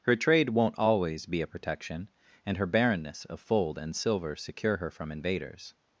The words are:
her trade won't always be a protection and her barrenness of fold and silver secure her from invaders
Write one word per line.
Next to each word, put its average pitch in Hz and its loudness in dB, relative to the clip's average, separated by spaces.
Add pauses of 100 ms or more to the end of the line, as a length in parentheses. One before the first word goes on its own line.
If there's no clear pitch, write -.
her 123 6
trade 156 4
won't 113 2
always 90 2
be 82 -2
a 76 -2
protection 80 -8 (360)
and 98 -2
her 98 0
barrenness 92 0
of - -12
fold 85 0
and 78 -6
silver 85 -2
secure - -4
her 85 -6
from 76 -10
invaders 78 -6 (260)